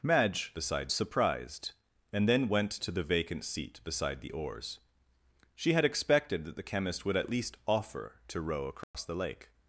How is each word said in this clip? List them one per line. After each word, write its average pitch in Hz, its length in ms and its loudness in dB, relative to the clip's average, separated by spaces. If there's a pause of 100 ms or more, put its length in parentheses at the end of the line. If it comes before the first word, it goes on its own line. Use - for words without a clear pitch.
Madge 123 500 2
beside 71 380 -2
surprised 76 800 -2 (400)
and 104 160 4
then 127 200 6
went 104 240 2
to - 180 -6
the 87 140 -2
vacant 85 400 0
seat - 400 -8
beside 71 380 -4
the 62 100 -10
oars. 64 480 -8 (760)
She 165 200 2
had 165 100 4
expected 139 640 2
that 78 100 -10
the 95 80 -8
chemist 95 420 -2
would 98 100 2
at - 140 2
least 120 280 -4 (100)
offer 104 580 -2
to - 140 -4
row 78 260 -2
across - 380 -10
the 85 100 -6
lake. 87 360 -6 (180)